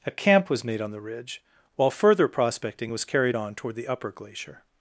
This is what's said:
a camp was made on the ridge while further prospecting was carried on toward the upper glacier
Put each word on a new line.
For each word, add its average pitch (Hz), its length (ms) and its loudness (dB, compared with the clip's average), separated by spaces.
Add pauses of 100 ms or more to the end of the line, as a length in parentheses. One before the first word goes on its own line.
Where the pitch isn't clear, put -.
a 139 60 -4
camp 196 380 4
was 117 140 -2
made 113 180 -6
on 107 100 -6
the 104 100 -12
ridge 113 400 -14 (340)
while 135 160 2
further 196 360 6
prospecting 117 640 -2
was 113 160 -6
carried 127 320 2
on 104 200 -6
toward 113 220 -8
the 123 120 -8
upper 123 220 -6
glacier - 520 -16 (180)